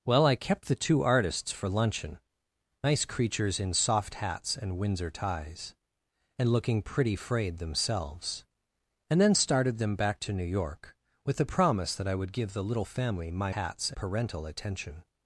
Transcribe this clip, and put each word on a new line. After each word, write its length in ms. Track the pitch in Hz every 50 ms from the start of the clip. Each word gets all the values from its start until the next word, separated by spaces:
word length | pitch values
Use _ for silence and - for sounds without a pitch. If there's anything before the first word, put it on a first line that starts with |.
| _
Well, 220 | 123 120 135 156
I 100 | 143 131
kept 320 | - - - 196 - -
the 80 | - 135
two 280 | - - - 160 135 139
artists 480 | - 123 131 104 82 - - - -
for 180 | - - - 95
luncheon, 480 | 95 107 117 110 - - - 78 78 - _ _ _ _ _ _ _ _ _ _ _ _ -
nice 220 | 143 151 143 -
creatures 540 | - - - 120 104 - - 107 101 92 -
in 160 | 98 92 87
soft 400 | - - - 110 107 101 - -
hats 420 | - 104 95 82 - - - -
and 220 | - - 95 92 90
Windsor 320 | 101 101 98 87 90 82
ties, 640 | - - 104 98 90 80 78 76 82 - - - - _ _ _ _ _ _ _ _ _ _ _ _ -
and 120 | 127 117
looking 300 | 120 117 - - 117 107
pretty 340 | - - - - 135 117 101
frayed 440 | - - - 123 117 107 92 82 82
themselves, 840 | 85 80 76 - - - 113 98 78 73 76 90 - - - - - _ _ _ _ _ _ _ _ _ _ _ _ _
and 100 | 156 170
then 140 | 202 214 196
started 420 | - - - 151 131 127 127 117
them 180 | 110 113 104 104
back 240 | 95 104 104 104 _
to 120 | - - 101
New 140 | 95 90
York 480 | 85 92 101 87 76 76 - - - - _ _ _ _ _ _
with 140 | 139 135
the 80 | - 147
promise 500 | - - - 185 165 120 95 87 - -
that 120 | - 95
I 80 | 95 95
would 180 | 95 95 95 95
give 200 | 123 117 98 98
the 100 | 104 95
little 220 | 104 120 113 101
family 440 | - - - 127 120 104 87 82 82
my 240 | 87 92 98 95
hats 420 | 95 107 92 85 - - - - -
parental 500 | - - 95 95 110 120 107 - 80 78
attention. 580 | 78 76 - - 104 95 - - - 76 80 - _ _ _ _